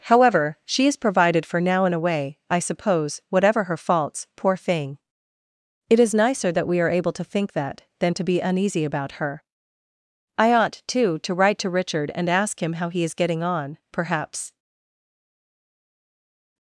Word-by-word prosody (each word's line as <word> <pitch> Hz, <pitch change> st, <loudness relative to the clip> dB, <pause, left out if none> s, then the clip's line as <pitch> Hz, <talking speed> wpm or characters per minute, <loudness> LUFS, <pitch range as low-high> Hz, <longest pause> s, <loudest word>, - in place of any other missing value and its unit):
However, 235 Hz, -11 st, +5 dB
she 265 Hz, +1 st, +3 dB
is 285 Hz, -, +3 dB
provided 175 Hz, -, +3 dB
for 175 Hz, +2 st, -2 dB
now 185 Hz, +1 st, +2 dB
in 180 Hz, -, +2 dB
a 170 Hz, -, -1 dB
way, 150 Hz, -4 st, -2 dB
I 175 Hz, -, +2 dB
suppose, 170 Hz, -3 st, -2 dB
whatever 200 Hz, +3 st, +3 dB
her 170 Hz, -3 st, -4 dB
faults, 160 Hz, -4 st, -1 dB
poor 190 Hz, -1 st, 0 dB
thing. 150 Hz, -6 st, -3 dB, 0.9 s
It 230 Hz, +1 st, +6 dB
is 235 Hz, -3 st, +5 dB
nicer 215 Hz, -3 st, +2 dB
that 175 Hz, -1 st, -1 dB
we 175 Hz, 0 st, +1 dB
are 165 Hz, -1 st, +2 dB
able 175 Hz, 0 st, 0 dB
to 180 Hz, -, -8 dB
think 200 Hz, +4 st, -3 dB
that, 140 Hz, -4 st, -5 dB, 0.2 s
than 175 Hz, -2 st, +1 dB
to 185 Hz, -, -4 dB
be 180 Hz, 0 st, +1 dB
uneasy 185 Hz, -1 st, -1 dB
about 145 Hz, -2 st, -4 dB
her. 150 Hz, 0 st, -6 dB, 1.0 s
I 225 Hz, +2 st, +6 dB
ought, 220 Hz, -4 st, +2 dB
too, 220 Hz, -11 st, +1 dB
to 185 Hz, -, -4 dB
write 195 Hz, +2 st, +4 dB
to 195 Hz, -, -2 dB
Richard 175 Hz, -5 st, -2 dB
and 175 Hz, +1 st, -2 dB
ask 190 Hz, +2 st, 0 dB
him 165 Hz, -1 st, -2 dB
how 170 Hz, +1 st, -4 dB
he 175 Hz, 0 st, -2 dB
is 160 Hz, -1 st, -3 dB
getting 170 Hz, -2 st, -1 dB
on, 160 Hz, -4 st, -4 dB
perhaps?" 165 Hz, -3 st, -4 dB
175 Hz, 175 wpm, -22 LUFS, 160-195 Hz, 1.0 s, It